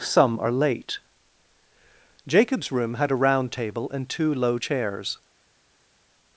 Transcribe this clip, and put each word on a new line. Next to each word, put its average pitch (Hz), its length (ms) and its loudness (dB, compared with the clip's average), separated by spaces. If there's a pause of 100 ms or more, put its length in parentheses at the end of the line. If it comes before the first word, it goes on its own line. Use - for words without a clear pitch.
Some 120 360 4
are 113 120 0
late. 131 460 -2 (1300)
Jacob's 202 460 2
room 120 240 0
had 139 160 0
a 135 40 2
round 131 360 2
table 117 400 -4
and 131 180 -6
two 156 240 -2
low 123 240 0
chairs. 107 640 -4 (1200)